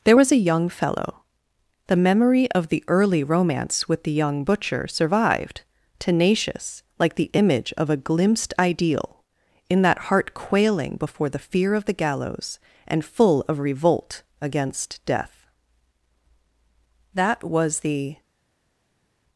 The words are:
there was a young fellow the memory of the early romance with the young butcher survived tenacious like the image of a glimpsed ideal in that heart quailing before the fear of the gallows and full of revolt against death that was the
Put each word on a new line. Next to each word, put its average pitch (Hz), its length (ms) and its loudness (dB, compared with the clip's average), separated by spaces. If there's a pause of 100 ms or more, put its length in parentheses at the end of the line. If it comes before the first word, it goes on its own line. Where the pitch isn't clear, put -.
there 226 140 6
was 269 160 6
a 233 160 4
young 165 220 2
fellow - 540 -4 (640)
the 185 100 2
memory 233 540 4
of 170 180 -2
the - 180 -2
early 185 340 2
romance 143 680 0
with 160 140 -2
the 160 80 -4
young 147 340 -2
butcher 160 420 -2
survived 180 760 -2 (360)
tenacious - 880 0 (160)
like 160 160 0
the - 180 -2
image 180 440 2
of 156 120 -2
a 151 80 0
glimpsed 180 640 0
ideal 175 640 -2 (460)
in 185 120 4
that 175 280 0
heart - 260 0
quailing 202 640 -2
before 151 320 -4
the 139 80 -8
fear 190 360 -2
of 214 120 -2
the 208 80 -2
gallows 139 680 -6 (260)
and 156 200 -2
full 180 420 4
of 156 100 -4
revolt 143 640 -2 (180)
against 143 640 -6
death - 440 -6 (1700)
that 185 300 -2
was 160 360 -2
the 143 360 -4 (1200)